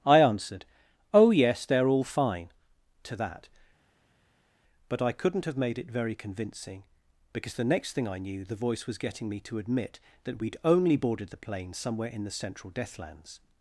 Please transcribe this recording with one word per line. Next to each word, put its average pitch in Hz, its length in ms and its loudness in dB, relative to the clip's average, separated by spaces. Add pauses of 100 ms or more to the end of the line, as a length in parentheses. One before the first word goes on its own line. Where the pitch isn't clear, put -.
I 147 140 10
answered, 104 460 4 (480)
"Oh 220 180 10
yes, 123 340 4
they're 131 220 4
all 135 160 4
fine," 98 480 -2 (520)
to - 120 -10
that, 98 340 -8 (1400)
but 123 120 -4
I 120 100 0
couldn't 185 340 -2
have 147 120 -6
made 120 220 -2
it 123 120 -12
very 113 240 -4
convincing, 98 680 -10 (480)
because - 220 -10
the 123 100 -4
next 143 300 -2
thing 123 140 -2
I 95 100 -6
knew 95 280 -8
the 107 100 -8
voice 117 320 -4
was 110 100 -8
getting 113 320 -8
me 104 120 -6
to - 180 -8
admit 117 400 -4 (240)
that 127 160 -10
we'd - 260 -6
only 170 320 4
boarded 110 340 -4
the - 60 -14
plane 92 380 -10
somewhere 113 360 -6
in 107 140 -8
the 101 60 -8
Central 95 420 -12
Deathlands. 80 680 -12 (200)